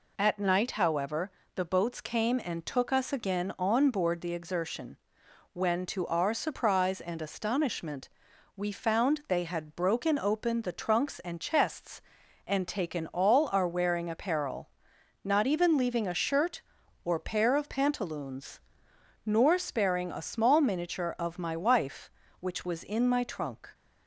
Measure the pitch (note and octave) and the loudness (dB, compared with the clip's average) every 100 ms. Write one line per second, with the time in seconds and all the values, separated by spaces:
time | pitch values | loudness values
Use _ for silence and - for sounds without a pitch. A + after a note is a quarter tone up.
0 | _ - G#3 - G3+ F#3+ B3 - F3 D3+ | _ 0 0 2 2 2 0 0 2 2
1 | C#3 D#3 F#3+ _ _ - E3+ F#3 A#3 - | -2 -2 -4 _ _ -6 0 2 2 -4
2 | - A#3 A3+ B3 - E3+ - B3+ B3 C4+ | -6 -2 0 0 -2 -6 -2 -2 2 0
3 | C4 B3+ G3+ F3+ F#3 - F#3 A#3+ C#4+ G#3 | 0 -4 -2 -2 -2 -2 0 4 4 4
4 | E3+ E3+ F3 E3+ E3+ F3+ E3 - A#2+ C#3 | 0 0 -4 -6 -4 -4 -4 -8 -10 -14
5 | _ _ - - _ F3 F3+ F3 F#3 G3 | _ _ -20 -20 _ -2 0 0 -2 -4
6 | F3 E3+ F#3+ A3+ - - A3+ F#3+ F#3 F#3+ | -2 2 0 0 -4 0 2 2 2 -2
7 | F3 E3 D#3 - G#3 C4+ D4 - D#3+ C#3+ | -6 -6 -8 -6 -2 0 0 -2 -6 -6
8 | - _ _ - _ - G#3 G3 A3+ A3 | -10 _ _ -20 _ -6 -6 -2 0 2
9 | B3+ D4+ - F3+ E3 E3+ D3+ - F3+ A#3+ | 2 0 0 0 0 -4 -6 0 2 2
10 | E4 D4 G3+ G#3+ A#3 A#3 G3+ - - A3 | 2 2 0 0 0 -2 -2 -6 0 2
11 | C#4+ - F3+ E3+ - D#4+ F3 - - - | 2 -6 -8 -8 0 2 2 0 -16 -20
12 | _ - - _ - G3 F3+ - E3+ E3+ | _ -20 -20 _ -2 -2 0 -2 -2 -2
13 | E3 - F#3+ B3+ D#4 G3 F3+ F3 F3 E3+ | -4 0 4 4 4 2 2 2 2 0
14 | E3+ E3 G3+ D#3+ C#3 B2+ C#3 _ _ _ | -2 -6 -2 0 0 -4 -10 _ _ _
15 | _ _ F#3+ G3+ A3+ D4+ F4 D4 B3 A#3 | _ _ 0 2 2 4 4 4 2 0
16 | G3+ F3 - C#4 E4+ - _ _ _ _ | 0 -2 0 2 0 -4 _ _ _ _
17 | - D#3+ - G#3+ A3+ C#4+ D4 - C#4+ D4 | -2 -2 0 2 2 2 0 0 0 0
18 | E3 D3+ C#3 C3 - - _ _ _ _ | -4 -4 -6 -8 -10 -20 _ _ _ _
19 | _ _ G#3+ G#3+ C4+ F4 - A#3 G3 F3+ | _ _ 0 4 4 4 0 0 0 0
20 | F3+ - - - A#3 D4+ C4+ F3+ F3 - | -2 -6 -6 0 4 6 4 0 -4 -4
21 | E3+ - E3+ E3+ E3+ E3 G3 B3 C#3 - | -4 -2 -4 -2 -4 -2 2 2 2 -8
22 | - _ _ _ F#3 - F3+ E3 - A3 | -20 _ _ _ -6 -6 -6 -6 -4 0
23 | B3 B3 A#3+ - D3+ A2+ - _ _ _ | 2 0 -2 -6 -6 -6 -18 _ _ _